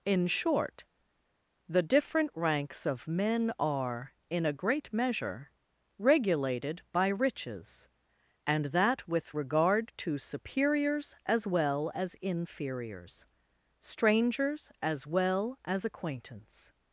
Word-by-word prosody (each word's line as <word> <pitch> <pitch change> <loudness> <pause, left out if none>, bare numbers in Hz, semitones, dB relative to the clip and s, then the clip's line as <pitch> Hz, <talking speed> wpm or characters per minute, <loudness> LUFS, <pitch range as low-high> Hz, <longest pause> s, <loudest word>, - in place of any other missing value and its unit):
In 190 -3 +3
short, 300 - +1 0.8
the 180 +2 +4
different 295 - +3
ranks 155 -3 -1
of 130 0 -3
men 220 +7 +1
are, 130 -3 -2 0.2
in 170 0 -1
a 150 - +2
great 260 - -1
measure, 225 - -2 0.5
regulated 170 - +3
by 185 +2 +3
riches; 195 - -2 0.6
and 150 0 +2
that 190 - +2
with 165 -2 -2
regard 160 - +2
to 155 -5 -2
superiors 290 - 0
as 230 -1 +2
well 155 -5 +1
as 185 -1 -3
inferiors, 130 - -6 0.5
strangers 240 +7 +2
as 155 -3 -2
well 185 - 0
as 190 +3 -2
acquaintance. 130 - -8
180 Hz, 105 wpm, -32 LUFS, 145-230 Hz, 0.8 s, the